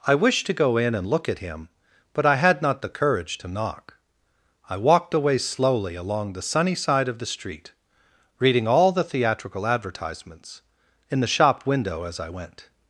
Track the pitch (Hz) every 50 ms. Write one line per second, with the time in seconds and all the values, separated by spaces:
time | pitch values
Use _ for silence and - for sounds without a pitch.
0 | - - 139 143 196 254 247 - - - 180 - 156 131 117 117 120 120 117 101
1 | 92 98 143 165 - - 101 - 98 87 80 80 80 - _ _ _ _ _ _
2 | _ _ _ 151 143 147 143 131 165 185 180 180 160 143 127 - - 98 _ -
3 | 143 147 127 92 82 - - - - 95 92 104 110 98 - - _ - - _
4 | _ _ _ _ _ _ _ _ _ _ _ _ _ - 95 95 107 139 165 170
5 | 160 - - 156 143 143 139 120 - - - - 131 131 131 113 98 90 85 87
6 | 90 98 104 107 104 101 92 92 - - - 156 170 185 180 - - - 143 135
7 | 131 127 120 110 117 - - - - 98 82 78 _ - _ _ _ _ _ _
8 | _ _ _ _ _ _ _ _ 127 131 120 123 110 110 120 156 180 190 175 185
9 | 160 - - 131 120 113 110 - - 101 - 98 101 113 120 117 104 95 - -
10 | - 80 80 - - 85 82 78 - - - - _ _ _ _ _ _ _ _
11 | _ _ - 131 127 113 - - 160 139 127 - - 135 139 135 113 95 82 80
12 | 87 87 85 - 82 80 82 90 87 - _ - - _ _ _ _